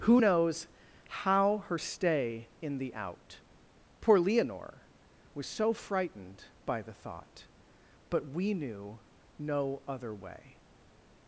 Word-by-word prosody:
Who 235 +3 +10
knows 170 -8 +5 0.4
how 200 +1 +3
her 170 -2 -1
stay 135 - -1
in 145 -4 -5
the 130 -2 -5
out? 95 -5 -10 0.6
Poor 215 -4 +8
Leonore 210 +7 0 0.4
was - - -7
so 220 +1 +1
frightened 135 - -4 0.2
by - - -2
the - - -14
thought; - - -14 0.6
but 145 - -1
we 185 +9 -1
knew 110 - -7 0.4
no 145 -2 -2
other 125 -5 -6
way. 95 -3 -15
155 Hz, 115 wpm, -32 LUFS, 115-195 Hz, 0.6 s, Who